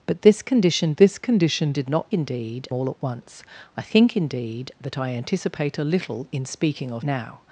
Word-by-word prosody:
But 175 - -3
this 210 0 +8
condition 175 - +3
this 200 0 +7
condition 165 - +2
did 140 -2 -4
not 160 +2 -1
indeed 125 - -4
all 130 +1 -2
at 145 - -11
once: 125 -4 -8 0.3
I - - -6
think 230 +2 +5
indeed 125 - -4
that 140 0 -9
I 130 -1 -3
anticipate 145 +3 -4
a 150 - -2
little 145 -7 -3
in 135 -3 -5
speaking 140 -2 -3
of 115 +4 -8
now. 135 -5 -5
145 Hz, 185 wpm, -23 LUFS, 125-175 Hz, 0.3 s, this